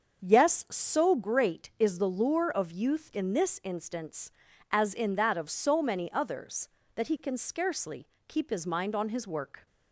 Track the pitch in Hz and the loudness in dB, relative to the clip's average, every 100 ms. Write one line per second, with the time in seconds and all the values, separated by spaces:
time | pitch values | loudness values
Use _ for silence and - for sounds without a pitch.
0 | _ _ 185 220 330 - - - - 302 | _ _ 6 6 8 2 0 2 4 4
1 | 349 311 202 247 220 - - _ 214 175 | 4 2 2 0 0 -2 -16 _ 0 2
2 | 190 185 247 320 339 - 170 170 247 311 | -2 0 2 2 0 -2 -4 -4 -2 -2
3 | - 202 190 233 370 - 190 175 - 170 | -6 -6 -2 0 0 -2 -6 -8 -8 -8
4 | 160 - - _ _ _ _ 208 214 185 | -8 -8 -8 _ _ _ _ 0 0 0
5 | 220 196 226 170 151 - 285 320 285 185 | -2 0 0 0 -2 0 2 2 0 -2
6 | 175 247 247 135 - - - _ _ - | -4 -4 -4 -6 -8 -10 -10 _ _ -8
7 | 226 311 285 254 - - 370 302 160 135 | -4 -4 -4 -4 -4 -2 -4 -2 -6 -8
8 | - _ - 311 302 190 170 170 196 208 | -14 _ -8 -6 -4 -6 -2 -4 -2 -4
9 | 214 240 208 156 135 - _ _ _ | -4 -6 -6 -8 -8 -14 _ _ _